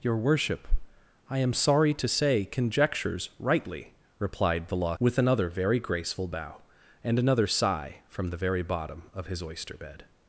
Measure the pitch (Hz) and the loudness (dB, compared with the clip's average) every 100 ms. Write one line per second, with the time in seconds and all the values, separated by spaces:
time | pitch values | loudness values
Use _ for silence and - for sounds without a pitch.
0 | 120 113 120 151 - 80 - - - - | 0 0 2 2 2 -4 4 4 4 -16
1 | - _ - 135 127 120 - 143 156 147 | -20 _ -6 0 2 2 4 4 4 2
2 | 120 - 147 120 98 - 120 139 151 - | -2 0 2 2 0 -2 0 2 0 0
3 | 90 90 - - 117 170 - 78 - _ | -4 -4 -8 -6 0 0 0 -10 -12 _
4 | _ _ 98 - 92 85 82 92 87 82 | _ _ -6 0 2 2 -2 -2 0 2
5 | 120 127 127 123 87 87 95 120 - 87 | 2 4 2 2 0 0 0 0 0 -4
6 | 85 - 92 87 76 - _ _ - _ | -4 -6 -6 -6 -8 -14 _ _ -20 _
7 | 120 120 123 123 104 - 104 85 69 - | -2 2 2 2 2 2 0 -2 -6 -16
8 | _ - 90 85 92 92 87 87 76 76 | _ -6 -6 -2 -2 -2 -2 -4 -6 -12
9 | - 95 85 87 82 82 - - 76 71 | -12 -12 -8 -8 -8 -10 -12 -12 -14 -16
10 | - _ | -20 _